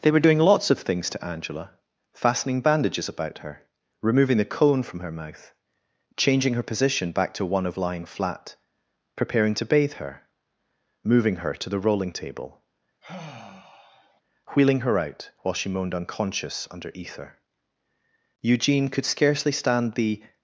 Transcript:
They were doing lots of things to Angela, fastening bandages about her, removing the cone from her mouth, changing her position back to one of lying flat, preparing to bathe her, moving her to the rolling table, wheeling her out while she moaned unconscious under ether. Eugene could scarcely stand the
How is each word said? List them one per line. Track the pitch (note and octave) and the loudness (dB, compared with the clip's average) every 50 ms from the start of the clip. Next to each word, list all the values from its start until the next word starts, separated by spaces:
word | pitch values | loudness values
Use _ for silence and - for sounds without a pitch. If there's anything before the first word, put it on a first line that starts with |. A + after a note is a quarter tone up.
They | - D#3 | 4 4
were | D3+ D#3 D3 | 4 6 6
doing | D#3+ D#3+ D#3 | 6 6 6
lots | D#3+ F#3 G#3 - - - | 6 6 6 4 4 0
of | - - | 0 0
things | - - F#2 F2+ E2+ - | 2 -2 -2 -2 -4 -6
to | - - - | -8 -8 -8
Angela, | F2 E2+ E2 - - D2 D#2 E2+ - _ _ _ _ _ _ _ _ _ | -8 -8 -8 -8 -10 -10 -10 -12 -14 _ _ _ _ _ _ _ _ _
fastening | - - A#2+ A#2+ - - C3+ B2+ B2+ | 0 0 2 2 2 -2 -2 -2 2
bandages | A#2+ D#3 D3+ D#3 B2+ F#2+ - - E2 - | 2 2 2 4 2 0 -2 -2 -6 -6
about | - - D#2+ D2+ - - | -6 -6 -6 -6 -8 -10
her, | - D#2 D2 - _ _ _ _ _ _ _ _ | -12 -12 -12 -12 _ _ _ _ _ _ _ _
removing | - A2 A#2 C3+ C#3 B2+ B2+ | 0 2 4 4 4 4 4
the | G#2+ G#2 | 2 2
cone | - - - D3+ D3 C#3 C3 A#2+ | 0 2 4 4 4 4 2 -2
from | - - F2 | -4 -8 -10
her | F2+ E2+ | -10 -8
mouth, | D#2+ E2 D#2 D#2 D2+ - - - _ _ _ _ _ _ _ _ _ _ _ _ _ | -10 -10 -10 -12 -14 -18 -20 -20 _ _ _ _ _ _ _ _ _ _ _ _ _
changing | - - C#3 C3+ C3+ C3+ C3 B2 | 0 2 2 2 2 2 0 0
her | A#2+ A#2 | -2 -4
position | - A2 - C3 C#3 - - F#2+ F2 | -4 -2 0 0 0 0 -2 -4 -2
back | F2 F#2+ F#2 - - | 0 0 -2 -2 -2
to | - G2+ | -6 -4
one | F2 F#2+ F#2+ F#2 | 0 0 0 0
of | F#2 E2+ | -2 -2
lying | F#2+ F#2 F2 F2+ F2 F2 | -2 -4 -4 -4 -6 -8
flat, | - - - G2 F2+ F2+ - _ - - _ _ _ _ _ _ _ _ _ _ _ _ | -12 -6 -4 -4 -4 -4 -8 _ -20 -20 _ _ _ _ _ _ _ _ _ _ _ _
preparing | - - - - A#2 G#2+ G#2+ G#2+ | -4 -4 -2 0 0 0 0 0
to | - A#2+ | -2 0
bathe | - D3+ D3+ D3 C#3 - | 2 2 2 2 0 -4
her, | - D2 C#2 C#2 - _ _ _ _ _ _ _ _ _ _ _ _ _ _ _ _ _ | -10 -12 -12 -12 -14 _ _ _ _ _ _ _ _ _ _ _ _ _ _ _ _ _
moving | G#2+ A#2+ A#2+ G#2+ A2 F#2 | 4 4 6 4 4 0
her | E2 E2 D#2 - | 0 -4 -4 -4
to | - - F#2 | -4 -6 -4
the | G2+ G2 | -4 0
rolling | F#2 A2 G#2+ G2+ F#2+ F2+ E2 | 2 2 2 2 -2 -4 -6
table, | - - C#2 - - B1+ C2 - _ _ _ _ _ _ _ _ _ _ - E3+ F#3 D#3+ D3+ C3 A#2 G#2+ G2+ F#2+ F#2+ F#2 - - - - - _ _ _ _ _ _ _ _ _ _ _ - - | -8 -10 -10 -10 -10 -12 -12 -14 _ _ _ _ _ _ _ _ _ _ -16 -16 -14 -14 -16 -16 -18 -18 -20 -20 -20 -20 -20 -20 -20 -20 -20 _ _ _ _ _ _ _ _ _ _ _ -2 2
wheeling | C#3+ C#3 C3+ C3+ C3 | 4 4 4 4 2
her | A#2 C3 G#2+ | 0 0 0
out | F#2 D#2+ D2 - - - - _ _ | 0 0 -2 -8 -14 -18 -20 _ _
while | _ F#2+ F2+ | _ -4 -4
she | - - G2 | -2 -4 -4
moaned | F#2+ F#2+ F#2 F2+ F2+ | -4 -2 -2 -2 -4
unconscious | F2 F2 - - - G#2+ G2 - - - D2 - - - - | -4 -6 -8 -4 -4 -4 -4 -4 -6 -8 -8 -8 -10 -12 -12
under | - F2+ F2 - - | -12 -12 -12 -12 -12
ether. | F#2 F2 - - - C#2+ D2 - _ _ _ _ _ _ _ _ _ _ _ _ _ _ _ _ _ _ _ _ _ | -12 -14 -12 -12 -14 -14 -16 -16 _ _ _ _ _ _ _ _ _ _ _ _ _ _ _ _ _ _ _ _ _
Eugene | - A#2 B2 A#2 - C#3+ C#3+ C#3 C#3 | 0 2 2 2 4 2 2 2 2
could | C3+ - C#3 C3 | 2 0 -2 -2
scarcely | - - - D3+ C#3+ D3 C#3+ - D3 | -2 0 2 4 4 4 2 -2 -4
stand | C#3+ - - C3+ B2 B2 A#2+ A#2 A2 | -4 -2 0 0 2 2 0 0 0
the | - A2+ G#2+ G#2+ G#2 - - _ _ | 0 0 0 0 -4 -8 -20 _ _